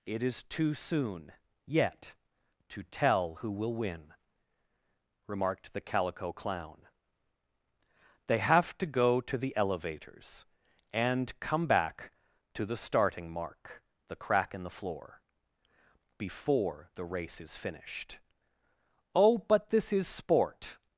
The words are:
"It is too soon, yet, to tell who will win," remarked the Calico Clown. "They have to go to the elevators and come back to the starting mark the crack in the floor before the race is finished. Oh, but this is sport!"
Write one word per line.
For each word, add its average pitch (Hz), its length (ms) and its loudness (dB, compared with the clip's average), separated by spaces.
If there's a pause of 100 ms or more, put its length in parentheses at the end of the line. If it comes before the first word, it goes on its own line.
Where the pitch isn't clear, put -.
"It 110 180 -4
is 127 200 -2
too 156 300 0
soon, 101 580 -4 (360)
yet, 135 480 -2 (540)
to - 120 -10
tell 92 540 2
who 107 180 -6
will 107 220 -2
win," 87 400 -4 (1120)
remarked 98 460 -4
the 101 80 -4
Calico 90 500 -2
Clown. 82 560 -8 (1400)
"They 113 120 4
have 151 380 4
to 180 100 -4
go 123 320 4
to 127 180 -4
the 131 200 -4
elevators 87 880 -4 (480)
and 123 480 0
come 160 260 0
back 87 460 2 (400)
to 110 120 -4
the 113 120 -4
starting 92 520 0
mark - 540 -10 (240)
the - 80 -12
crack 98 400 0
in 92 80 -8
the 90 80 -8
floor - 500 -10 (960)
before 92 800 -2
the 90 100 -8
race 85 340 -6
is 80 180 -14
finished. - 600 -8 (960)
Oh, 214 220 8
but - 320 2
this 220 220 2
is 196 160 0
sport!" - 720 0 (200)